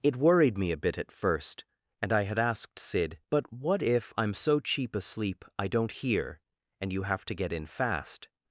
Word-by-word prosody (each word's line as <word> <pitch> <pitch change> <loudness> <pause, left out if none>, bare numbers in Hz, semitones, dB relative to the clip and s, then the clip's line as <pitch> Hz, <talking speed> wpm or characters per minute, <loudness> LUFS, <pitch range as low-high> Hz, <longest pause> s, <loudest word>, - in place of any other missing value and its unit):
It 145 -2 +4
worried 150 - +6
me 95 -3 0
a 80 - -2
bit - - -1
at - - -6
first - - 0 0.4
and - - -2
I 105 -2 +4
had 105 +3 -2
asked 115 -1 0
Sid, - - 0
"But 150 -5 0
what 160 +12 0
if 120 -1 +2
I'm 110 -2 +1
so 150 +8 +4
cheap 130 -5 -1
asleep 100 -1 -1
I 100 - 0
don't 115 +1 0
hear 125 -5 -2 0.4
and 95 0 -4
you 95 +1 -2
have 95 -1 -2
to - - -4
get 90 -3 -3
in 80 -2 -5
fast?" - - -3
110 Hz, 205 wpm, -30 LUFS, 95-130 Hz, 0.4 s, worried